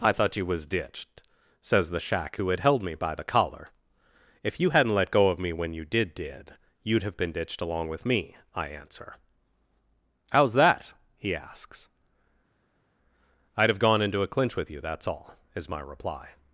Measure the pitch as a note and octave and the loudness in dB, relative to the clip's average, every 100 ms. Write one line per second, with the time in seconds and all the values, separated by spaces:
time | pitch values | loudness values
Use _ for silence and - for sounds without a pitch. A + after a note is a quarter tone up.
0 | A2 G2+ G#2 - F2+ E2+ D2+ F2+ C#2+ - | 2 4 2 0 -2 -2 -2 -4 -4 -12
1 | - - _ _ _ _ - G#2+ E2 E2+ | -16 -20 _ _ _ _ 2 2 2 -4
2 | - F#2+ D2+ - F#2 F2+ C#3 C#3 F#2+ D#2 | -2 -4 -4 -4 -2 2 2 2 -2 -6
3 | E2 D2+ - A#2+ D#2+ - D2+ _ _ _ | -6 -6 0 2 2 -4 -20 _ _ _
4 | _ _ _ _ A2 - F3 D3+ B2 G2+ | _ _ _ _ -6 0 2 4 4 2
5 | F#2 G#2+ G2 E2+ F2+ E2 E2 E2 D#2 A2+ | 4 4 4 2 -4 -4 -4 -6 -2 -2
6 | G2 - D2+ C2+ - - _ _ A2 A2 | -2 -6 -10 -10 -18 -20 _ _ -2 0
7 | G2 - F2+ E2 E2 - E2+ E2 D#2+ D#2+ | -2 -4 -4 -2 -6 -6 -4 -2 -4 -4
8 | B2 A#2 E2 - _ - D2 D2 D2+ - | 0 0 -2 -18 _ -8 -6 -10 -14 -16
9 | - - _ _ _ _ _ _ _ _ | -16 -18 _ _ _ _ _ _ _ _
10 | _ _ _ C#3 C#3 A#2 E3 - - - | _ _ _ 4 4 6 6 4 -6 -20
11 | _ _ G#2 D#2+ C#2+ - - - - _ | _ _ -4 -4 -8 -14 -14 -16 -20 _
12 | _ _ _ _ _ _ _ _ _ _ | _ _ _ _ _ _ _ _ _ _
13 | _ _ _ _ _ - A2 G2 A2+ G#2+ | _ _ _ _ _ 2 2 4 4 6
14 | G#2 G2 G2 - B2+ - E2 C#2+ D#2 D#2+ | 4 0 0 0 0 -2 -6 -6 -6 -4
15 | - D#2+ - - _ G2 D#2+ D#2 C#2 C#2 | -4 -6 -10 -20 _ -10 -8 -8 -10 -8
16 | F#2+ C#2+ - - _ | -8 -8 -14 -20 _